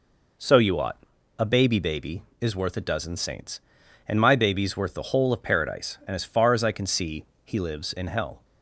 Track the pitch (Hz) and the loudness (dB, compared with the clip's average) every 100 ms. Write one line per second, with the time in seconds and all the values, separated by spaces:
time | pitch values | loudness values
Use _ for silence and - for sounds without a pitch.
0 | _ _ _ _ - 135 104 82 60 - | _ _ _ _ 6 6 8 2 -4 -8
1 | _ _ _ - 110 127 131 110 82 78 | _ _ _ -4 2 4 4 4 0 -4
2 | 71 82 - _ 90 95 92 - 85 78 | -6 -10 -12 _ -4 -2 -4 -4 -4 -4
3 | 80 85 - 65 - - _ _ _ - | -4 -6 -6 -8 -12 -16 _ _ _ -18
4 | - 107 117 135 107 95 98 - 95 78 | -4 2 4 4 2 0 -2 -2 -6 -6
5 | - 135 131 117 - 90 69 50 - - | -2 0 0 -2 0 0 0 -6 -12 -14
6 | - 95 - 117 117 120 110 - 95 - | -8 -8 -2 2 4 2 0 -4 -6 -4
7 | 85 78 - _ - 110 85 76 - - | -4 -8 -12 _ -6 -4 -4 -6 -8 -6
8 | 90 107 78 67 _ _ | -4 -4 -6 -12 _ _